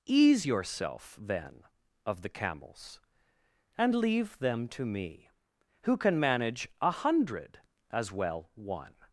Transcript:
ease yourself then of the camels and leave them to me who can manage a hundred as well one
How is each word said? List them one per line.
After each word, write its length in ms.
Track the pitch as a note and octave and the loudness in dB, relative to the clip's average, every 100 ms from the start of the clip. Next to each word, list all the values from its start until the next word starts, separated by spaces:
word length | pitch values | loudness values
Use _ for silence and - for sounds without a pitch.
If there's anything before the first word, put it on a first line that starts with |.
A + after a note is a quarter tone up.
ease 420 | - C#4 D4 C4 | 2 6 8 8
yourself 720 | D3 G#2+ F2+ - D#2+ A#1+ - - | 4 0 0 -4 -6 -6 -16 -14
then 420 | G2+ F#2 C#2 B1+ - _ _ _ | -4 -4 -4 -16 -20 _ _ _
of 160 | - F#2 | -6 -6
the 80 | F2 | -8
camels 720 | - G2 D2+ D2+ - - - _ _ _ _ _ _ _ - | -6 -6 -6 -14 -20 -20 -20 _ _ _ _ _ _ _ 0
and 180 | B3 | 2
leave 440 | A#3+ A3+ A3 G#3+ - | 2 2 0 -2 -2
them 280 | B2+ A#2 A#2+ | -2 -2 -6
to 160 | - | -6
me 440 | B2 G2+ F2+ D#2 _ _ _ _ _ _ | -4 -4 -6 -10 _ _ _ _ _ _
who 140 | - B3 | -2 2
can 220 | G#3 E3 | 2 2
manage 500 | C#3+ B2 A#2 B2 - _ | 2 2 0 -4 -12 _
a 100 | F3 | -2
hundred 680 | E3+ D4 E4 G3 F#2+ - - _ _ _ | 0 0 2 0 -4 -10 -20 _ _ _
as 200 | A2+ G#2+ | -4 -4
well 400 | F#2+ F2+ E2 E2 | -2 -2 -4 -10
one 400 | - G2+ F2 C#2 _ - | -16 -10 -10 -10 _ -20